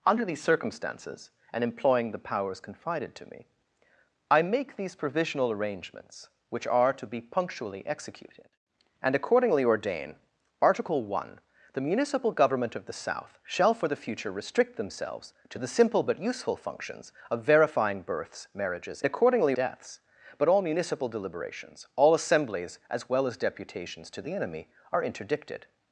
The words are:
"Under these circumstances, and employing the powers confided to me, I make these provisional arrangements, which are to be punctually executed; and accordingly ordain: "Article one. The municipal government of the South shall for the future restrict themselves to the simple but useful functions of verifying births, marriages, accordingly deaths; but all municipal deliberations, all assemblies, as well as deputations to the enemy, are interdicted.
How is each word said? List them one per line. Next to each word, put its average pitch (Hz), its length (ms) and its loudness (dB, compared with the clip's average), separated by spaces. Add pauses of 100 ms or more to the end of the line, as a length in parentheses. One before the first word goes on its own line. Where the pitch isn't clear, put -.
"Under 226 220 2
these 175 160 -6
circumstances, - 880 -2 (240)
and 120 100 -2
employing 120 480 2
the 98 140 -10
powers 98 340 -4
confided 131 560 -8
to - 120 -16
me, - 180 -18 (840)
I 151 100 8
make 220 340 -2
these 190 200 -8
provisional 139 560 -2
arrangements, 101 760 -8 (220)
which 117 160 -6
are 123 280 4
to 135 120 -10
be 117 160 -8
punctually 117 640 -6
executed; - 640 -12 (540)
and 131 100 2
accordingly 190 500 4
ordain: 98 520 0 (440)
"Article 160 440 2
one. 98 360 -6 (340)
The 135 120 -4
municipal 247 460 0
government 127 440 2
of 95 120 -10
the - 100 -12
South - 460 -8
shall 214 320 4
for - 120 -2
the 143 140 -4
future 107 300 -6
restrict 240 440 -2
themselves - 580 -8 (160)
to - 100 -12
the 123 80 -6
simple 220 340 4
but 120 160 0
useful 180 400 -4
functions - 540 -10 (180)
of 117 140 -4
verifying 127 580 4
births, 82 540 -8
marriages, 92 480 -6
accordingly 180 500 4
deaths; - 480 -4 (360)
but 151 120 4
all 196 120 6
municipal 156 460 -2
deliberations, 87 880 -8
all 151 180 8
assemblies, 120 680 2 (100)
as - 180 -4
well 131 200 2
as 113 100 -4
deputations 92 720 -6
to 101 120 -12
the 143 120 -8
enemy, 90 340 -6 (240)
are 170 140 0
interdicted. 104 640 -6 (240)